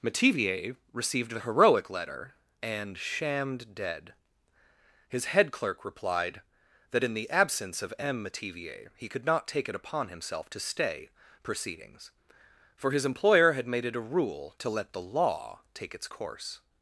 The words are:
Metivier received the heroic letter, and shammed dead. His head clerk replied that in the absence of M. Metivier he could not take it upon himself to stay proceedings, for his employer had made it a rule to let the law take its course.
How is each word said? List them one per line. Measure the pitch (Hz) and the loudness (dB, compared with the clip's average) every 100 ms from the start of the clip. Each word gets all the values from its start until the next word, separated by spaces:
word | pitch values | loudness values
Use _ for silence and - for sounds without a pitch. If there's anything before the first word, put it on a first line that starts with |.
Metivier | 117 - 254 170 98 92 95 131 _ | -2 4 4 4 0 0 -4 -10 _
received | 117 - 127 117 | -4 -2 -2 -2
the | 113 | -4
heroic | 113 113 202 113 - | 0 8 8 8 2
letter, | 92 80 67 - _ _ _ | -6 -6 -8 -10 _ _ _
and | 113 107 104 92 | -4 -4 -6 -6
shammed | - - 151 143 135 127 117 | -6 -2 0 0 -2 -4 -8
dead. | 98 95 78 80 - _ _ _ _ _ _ _ _ _ | -6 -4 -4 -10 -20 _ _ _ _ _ _ _ _ _
His | 127 | -4
head | - 190 165 | 2 4 4
clerk | - 107 92 | 0 -4 -4
replied | - - 95 87 87 - _ _ _ _ _ | -10 -6 0 0 0 -6 _ _ _ _ _
that | 120 | 0
in | 120 | 2
the | 110 110 | -2 0
absence | 170 202 - 95 - | 2 4 2 -4 -6
of | 95 - | -8 -4
M. | 143 127 | -2 -2
Metivier | 101 - 101 85 85 - - | -6 -6 -8 -8 -12 -12 -16
he | _ 117 | _ -8
could | 135 | -2
not | 131 160 - | 0 0 0
take | 147 - | -4 -4
it | |
upon | - - 156 113 | -8 -6 -6 -4
himself | 85 - 80 - | -8 -8 -8 -8
to | 104 | -8
stay | - - 135 73 - _ - - | -6 -2 -2 -2 -12 _ -20 -12
proceedings, | - 101 - 80 50 - - _ _ - - _ _ _ | -6 -6 -6 -10 -14 -20 -20 _ _ -20 -20 _ _ _
for | 135 | 0
his | 143 | 2
employer | 135 127 202 196 165 | 0 2 8 8 8
had | 135 120 | 4 -2
made | 123 | -2
it | 120 120 | -2 -4
a | 113 | 0
rule | 165 123 71 73 _ | 0 0 -2 -10 _
to | 123 | -2
let | 110 98 | -2 -4
the | 95 | -8
law | 90 131 165 78 57 50 _ | -4 2 2 0 -6 -14 _
take | - 98 | -12 -10
its | - | -10
course. | - - 95 55 - - _ _ | -12 -8 -8 -8 -12 -14 _ _